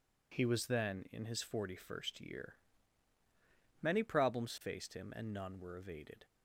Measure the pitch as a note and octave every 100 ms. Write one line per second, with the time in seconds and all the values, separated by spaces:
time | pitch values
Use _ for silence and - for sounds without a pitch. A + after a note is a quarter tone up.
0 | _ _ _ - B2 A#2 - B2 G#2+ F#2+
1 | - A#2 A2 A#2 - A2+ G2 F2+ - -
2 | - - - B1+ - - _ _ _ _
3 | _ _ _ _ _ _ _ _ D3+ G3
4 | A3+ D#3 C3 A#2 A#2+ - G2+ - - F2+
5 | G2+ - A2+ G2+ F#2+ F#2+ F2+ F2+ F#2+ D#2
6 | D2 - - _